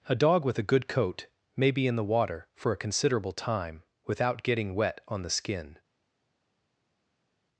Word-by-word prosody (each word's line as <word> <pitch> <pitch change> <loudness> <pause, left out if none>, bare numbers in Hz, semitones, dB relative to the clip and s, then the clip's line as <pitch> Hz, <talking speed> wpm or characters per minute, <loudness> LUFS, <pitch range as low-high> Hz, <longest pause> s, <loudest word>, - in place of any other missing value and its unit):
A 130 - +3
dog 160 +8 +5
with 125 -4 -1
a 115 - 0
good 135 +4 +3
coat 120 -9 -1 0.3
may 135 +1 +5
be 135 -1 +1
in 125 -2 +2
the 115 - 0
water 110 -5 0
for - - -1
a - - -3
considerable 105 -1 +1
time 90 -8 -4 0.2
without 120 +2 0
getting 115 -5 0
wet 110 +3 0
on 105 -3 -5
the 85 - -8
skin. - - -3
115 Hz, 165 wpm, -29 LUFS, 100-130 Hz, 0.3 s, dog